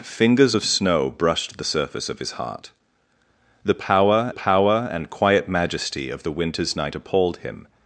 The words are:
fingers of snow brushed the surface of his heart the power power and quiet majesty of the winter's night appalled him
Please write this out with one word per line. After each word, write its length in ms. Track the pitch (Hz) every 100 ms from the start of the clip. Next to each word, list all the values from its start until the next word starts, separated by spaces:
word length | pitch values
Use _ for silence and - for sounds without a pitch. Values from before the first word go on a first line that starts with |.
fingers 520 | - - 113 123 135
of 100 | 107
snow 460 | 101 - 92 82 67
brushed 480 | - 85 80 - -
the 60 |
surface 420 | - 80 69 - -
of 120 | -
his 120 | 62
heart 400 | - 60 - - _ _ _ _ _ _ _ _ _
the 80 | -
power 580 | - - 95 101 110 123
power 580 | - 104 95 101 110 120
and 200 | 82 80
quiet 380 | - 101 101 -
majesty 600 | 90 85 80 - - 65
of 140 | 64
the 80 | 82
winter's 440 | 76 82 80 82
night 200 | - 73
appalled 440 | 76 - 95 90 -
him 280 | 62 50 - _